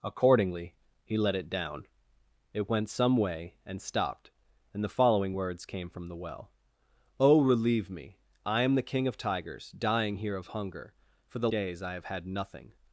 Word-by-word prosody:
Accordingly 95 Hz, -9 st, +3 dB, 0.3 s
he 110 Hz, -, -3 dB
let 105 Hz, -3 st, +2 dB
it 95 Hz, -, -5 dB
down; 80 Hz, -6 st, -5 dB, 0.7 s
it 105 Hz, -1 st, -3 dB
went 110 Hz, -2 st, 0 dB
some 125 Hz, +3 st, +3 dB
way 85 Hz, -5 st, -2 dB
and 95 Hz, 0 st, -8 dB
stopped, -, -, -3 dB, 0.4 s
and 105 Hz, +1 st, -4 dB
the 105 Hz, -, -4 dB
following 105 Hz, -7 st, +4 dB
words 90 Hz, -2 st, -4 dB
came 90 Hz, -2 st, -8 dB
from 90 Hz, -1 st, -11 dB
the 85 Hz, -, -10 dB
well: 85 Hz, -1 st, -11 dB, 0.7 s
"Oh, 145 Hz, +3 st, +9 dB
relieve 115 Hz, -5 st, +3 dB
me! 90 Hz, -3 st, -13 dB, 0.3 s
I 110 Hz, +3 st, +2 dB
am 135 Hz, +2 st, +4 dB
the 130 Hz, -, 0 dB
king 130 Hz, -1 st, +1 dB
of 125 Hz, -, -4 dB
tigers, -, -, -5 dB
dying 110 Hz, -2 st, +1 dB
here 100 Hz, -1 st, -4 dB
of 90 Hz, -, -11 dB
hunger. 95 Hz, -6 st, -8 dB, 0.3 s
For 125 Hz, -, -8 dB
the 115 Hz, -1 st, +2 dB
days 100 Hz, -5 st, -2 dB
I 90 Hz, 0 st, -5 dB
have 90 Hz, -1 st, -10 dB
had 95 Hz, -2 st, -7 dB
nothing. 95 Hz, +1 st, -8 dB
100 Hz, 180 wpm, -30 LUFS, 90-115 Hz, 0.7 s, Oh